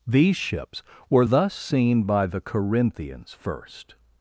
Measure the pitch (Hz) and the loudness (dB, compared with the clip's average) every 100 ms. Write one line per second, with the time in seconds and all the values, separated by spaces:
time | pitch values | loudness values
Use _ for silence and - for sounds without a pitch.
0 | - 131 180 185 - 85 - - _ - | 2 2 2 0 -4 -8 -8 -16 _ -20
1 | _ 131 120 131 190 - - 135 120 120 | _ 2 4 2 0 -6 -2 0 2 2
2 | 101 104 95 92 - 110 101 113 120 - | 2 0 0 -4 -4 -4 0 0 0 -2
3 | 71 64 - - 101 69 - - - - | -12 -12 -18 -10 -8 -8 -12 -20 -20 -20
4 | _ _ | _ _